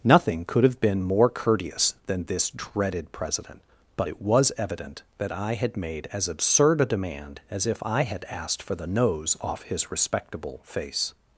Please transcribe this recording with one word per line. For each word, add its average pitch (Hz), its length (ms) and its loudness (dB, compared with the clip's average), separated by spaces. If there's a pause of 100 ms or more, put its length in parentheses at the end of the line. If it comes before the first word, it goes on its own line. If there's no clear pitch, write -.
Nothing 113 420 6
could - 180 4
have 127 160 4
been 98 240 2
more 101 260 6
courteous - 640 0 (140)
than 92 160 -2
this 90 260 -2
dreaded 90 600 -4
President, - 500 -8 (340)
but 90 140 0
it - 140 -8
was 117 360 4
evident 85 460 -6 (140)
that 95 160 -4
I 104 220 -2
had 113 200 -2
made 80 380 -6
as 101 160 -2
absurd 147 520 2
a 135 40 4
demand 76 560 -4 (100)
as 101 160 -4
if 110 160 -2
I 117 200 0
had 104 260 -4
asked 82 340 -8
for 92 140 -4
the 80 100 -8
nose 90 540 2
off - 220 -4
his - 280 -4
respectable 78 720 -4
face. - 520 -6 (220)